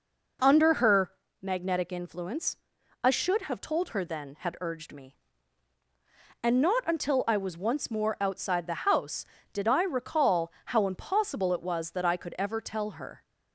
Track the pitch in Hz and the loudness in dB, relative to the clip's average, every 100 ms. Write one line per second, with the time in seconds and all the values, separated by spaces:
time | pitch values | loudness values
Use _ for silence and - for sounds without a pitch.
0 | _ _ _ _ 269 302 320 320 226 202 | _ _ _ _ 6 8 6 6 6 4
1 | 190 _ _ _ 190 185 185 180 175 180 | 2 _ _ _ -4 -4 0 -2 -2 -4
2 | 175 175 175 277 - - _ _ _ _ | -6 -6 -6 -4 -6 -8 _ _ _ _
3 | 254 262 - 392 370 233 - 311 359 208 | 0 2 0 0 -2 -8 -2 -2 0 -4
4 | 175 156 143 - 180 - 170 160 - 147 | -4 -6 -8 -6 -6 -4 -6 -6 -10 -14
5 | 131 _ _ _ _ _ _ _ _ _ | -16 _ _ _ _ _ _ _ _ _
6 | _ _ - _ 240 247 311 494 - 330 | _ _ -20 _ 2 4 4 2 0 -2
7 | - 262 - 208 190 165 202 285 - 214 | 0 0 2 0 -2 -4 -2 -2 -4 -2
8 | 214 - 196 196 - 175 170 165 - 269 | -2 0 -4 -4 -2 -2 -2 -2 2 0
9 | 147 - - - _ 202 196 285 381 262 | 0 -12 -12 -20 _ -4 0 2 2 -2
10 | - 311 262 175 165 _ - 233 196 185 | -2 2 4 2 -2 _ -2 0 2 -2
11 | - 403 403 233 185 180 175 170 165 180 | -2 0 0 -2 0 0 -2 -4 -4 -2
12 | 175 180 175 - 196 220 - 220 208 156 | 0 -2 -4 -6 -4 -4 -6 -6 -6 -6
13 | 139 - _ _ _ | -12 -14 _ _ _